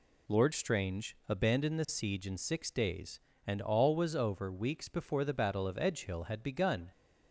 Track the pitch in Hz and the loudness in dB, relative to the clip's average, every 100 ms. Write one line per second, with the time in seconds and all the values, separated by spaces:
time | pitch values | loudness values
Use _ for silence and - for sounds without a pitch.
0 | _ _ - 107 139 - - 107 95 95 | _ _ 0 4 4 2 0 0 2 -2
1 | - - - 101 110 127 151 160 156 - | -6 -12 -4 2 4 4 2 0 -2 -2
2 | 107 98 98 95 - 160 - - 104 87 | -2 -2 -4 -6 -4 -4 -4 0 0 -2
3 | - - _ _ - 101 104 107 139 156 | -10 -16 _ _ -4 -4 2 4 6 4
4 | 170 151 113 95 95 92 117 160 - 170 | 0 0 0 0 -6 -2 -2 -4 -6 -8
5 | - 143 139 131 104 98 95 92 185 170 | -2 -2 0 0 0 0 -2 0 -2 -2
6 | - 85 87 110 139 135 185 107 85 _ | -6 -6 -4 -4 -4 0 0 0 -6 _
7 | _ _ _ | _ _ _